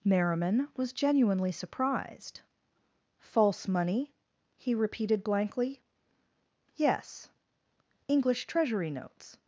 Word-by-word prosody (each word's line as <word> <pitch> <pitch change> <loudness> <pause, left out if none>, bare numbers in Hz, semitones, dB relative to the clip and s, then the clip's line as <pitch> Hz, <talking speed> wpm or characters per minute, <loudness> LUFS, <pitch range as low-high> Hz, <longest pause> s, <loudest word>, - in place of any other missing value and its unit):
Merriman 185 +5 +2
was 255 -1 -2
genuinely 240 -10 +3
surprised. 260 +10 -4 0.8
"False 210 -4 +2
money?" 190 +10 0 0.4
he 245 - -2
repeated 220 -2 0
blankly. 215 +6 -1 1.0
"Yes; 310 - -1 0.8
English 255 -3 +2
Treasury 225 - 0
notes. 130 -3 -12
220 Hz, 80 wpm, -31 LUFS, 190-260 Hz, 1.0 s, genuinely